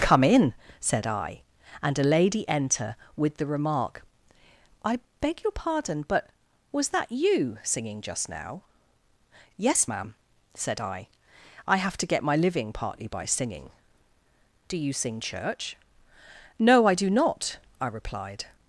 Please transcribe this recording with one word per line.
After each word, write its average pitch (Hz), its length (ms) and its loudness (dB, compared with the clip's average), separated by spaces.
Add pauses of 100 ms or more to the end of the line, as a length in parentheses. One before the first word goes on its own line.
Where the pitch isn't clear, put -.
"Come 135 220 6
in!" 175 300 6 (260)
said 110 280 -2
I, 101 340 -4 (400)
and 139 160 0
a 139 60 2
lady 175 460 4
enter, 131 460 -2 (200)
with 151 220 0
the 151 80 -2
remark, 147 580 -2 (800)
"I 233 160 0 (220)
beg 311 220 -2
your 427 80 0
pardon, 294 560 -4
but - 220 -2 (420)
was 285 180 -2
that - 220 -4
you 254 520 0
singing 107 380 -4
just - 260 -6
now?" 85 360 -10 (920)
"Yes, 240 300 2
ma'am," 107 300 -8 (400)
said - 240 -4
I; 98 280 -6 (600)
"I 190 100 2
have 190 200 -4
to - 80 -2
get 165 180 0
my 147 120 2
living 160 360 0
partly 107 360 -8
by 90 180 -8
singing." 90 460 -6 (960)
"Do 185 100 -4
you 139 160 -2
sing 113 260 -4
church?" - 580 -8 (800)
"No, 233 300 8
I 185 80 6
do 190 140 0
not," - 480 0 (220)
I 131 80 -2
replied. 101 580 -8 (240)